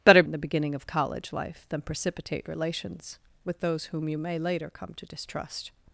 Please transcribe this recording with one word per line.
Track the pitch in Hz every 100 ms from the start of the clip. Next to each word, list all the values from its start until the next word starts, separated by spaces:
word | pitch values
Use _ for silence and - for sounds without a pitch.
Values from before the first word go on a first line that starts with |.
Better | - 185
in | 151
the | 156
beginning | 151 160 147
of | 143 -
college | 165 139 - -
life | 151 143 - -
than | 151
precipitate | - 156 180 - - 143 -
relations | 156 160 170 - 175 - - - -
with | 180 170
those | 170 160 -
whom | 160 156
you | 151
may | 165 170
later | 170 175 156
come | - - -
to | -
distrust. | 151 - - - - - _ -